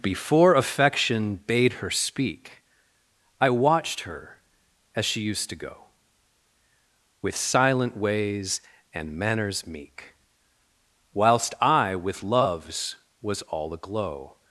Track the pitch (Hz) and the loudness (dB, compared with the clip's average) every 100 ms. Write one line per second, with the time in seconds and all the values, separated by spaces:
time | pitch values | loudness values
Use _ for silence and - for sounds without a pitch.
0 | 98 92 - 151 180 147 - - 143 - | -2 -4 2 6 8 6 2 2 2 4
1 | - 113 107 98 - 117 123 - 92 - | 0 0 -2 -4 0 2 2 0 -6 -4
2 | - - 123 73 - - _ _ _ _ | -4 -2 -4 -4 -18 -20 _ _ _ _
3 | _ _ _ _ 135 120 139 165 - - | _ _ _ _ 2 4 4 2 0 -8
4 | - 76 - - _ _ _ _ _ - | -10 -12 -14 -20 _ _ _ _ _ -4
5 | 104 117 107 98 - 80 73 - - _ | -2 -2 -4 -4 -6 -10 -12 -16 -20 _
6 | _ _ _ _ _ _ _ _ _ _ | _ _ _ _ _ _ _ _ _ _
7 | _ _ 95 - - 131 131 131 123 104 | _ _ -6 -4 0 2 4 2 0 -2
8 | 104 107 104 101 95 - _ _ _ 82 | 0 0 -2 -4 -4 -8 _ _ _ -10
9 | 78 78 107 110 104 95 - 80 71 - | -8 -4 -2 0 -2 -6 -10 -14 -14 -20
10 | - _ _ _ _ _ _ _ _ _ | -20 _ _ _ _ _ _ _ _ _
11 | _ 98 107 117 - - 127 156 104 92 | _ 2 4 4 0 0 2 4 2 -2
12 | 90 - 98 123 101 85 73 - - - | -4 -6 0 2 2 -2 -8 -8 -8 -10
13 | _ _ 107 101 - 80 78 82 95 107 | _ _ -6 -6 -6 -6 -6 -8 -6 -4
14 | 95 71 67 _ _ | -4 -8 -14 _ _